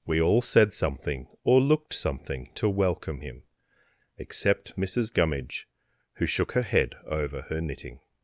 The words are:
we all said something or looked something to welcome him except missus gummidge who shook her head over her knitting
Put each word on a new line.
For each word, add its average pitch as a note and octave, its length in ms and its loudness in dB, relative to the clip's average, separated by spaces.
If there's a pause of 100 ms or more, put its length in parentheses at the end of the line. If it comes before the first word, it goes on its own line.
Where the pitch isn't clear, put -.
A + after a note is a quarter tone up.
we D#2+ 140 2
all F2+ 220 4
said G#2+ 320 4
something C#2 540 -4 (160)
or C3 180 6
looked C#3+ 320 0
something C2+ 600 -4
to - 120 0
welcome F#2+ 540 0
him C2 240 -12 (760)
except - 600 -2
missus A2 320 0
gummidge D2 580 -2 (460)
who - 120 -2
shook - 280 -2
her B2 80 2
head F#2 340 0 (100)
over C#2+ 380 -4
her D#2+ 160 -4
knitting C2+ 400 -6 (240)